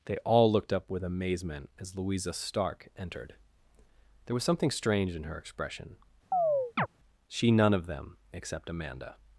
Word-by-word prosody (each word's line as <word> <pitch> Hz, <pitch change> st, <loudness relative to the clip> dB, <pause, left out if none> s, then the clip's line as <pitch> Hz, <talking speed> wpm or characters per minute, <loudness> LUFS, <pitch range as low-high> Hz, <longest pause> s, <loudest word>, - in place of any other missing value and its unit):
They -, -, -3 dB
all 115 Hz, -1 st, +7 dB
looked 105 Hz, -2 st, +2 dB
up 95 Hz, -, -2 dB
with 95 Hz, -1 st, -4 dB
amazement 90 Hz, -4 st, -4 dB
as 95 Hz, +1 st, -11 dB
Louisa 95 Hz, -2 st, -3 dB
Stark -, -, -3 dB
entered. 95 Hz, -3 st, -11 dB, 0.9 s
There 120 Hz, -, -3 dB
was 120 Hz, -1 st, 0 dB
something 170 Hz, -3 st, +2 dB
strange 100 Hz, -5 st, +1 dB
in 80 Hz, -2 st, -8 dB
her 75 Hz, 0 st, -8 dB
expression. -, -, -9 dB, 1.3 s
She 120 Hz, -1 st, +3 dB
none 105 Hz, -2 st, +7 dB
of 90 Hz, -4 st, +1 dB
them -, -, -10 dB
except -, -, -9 dB
Amanda. 80 Hz, -6 st, -9 dB
95 Hz, 145 wpm, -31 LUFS, 85-110 Hz, 1.3 s, all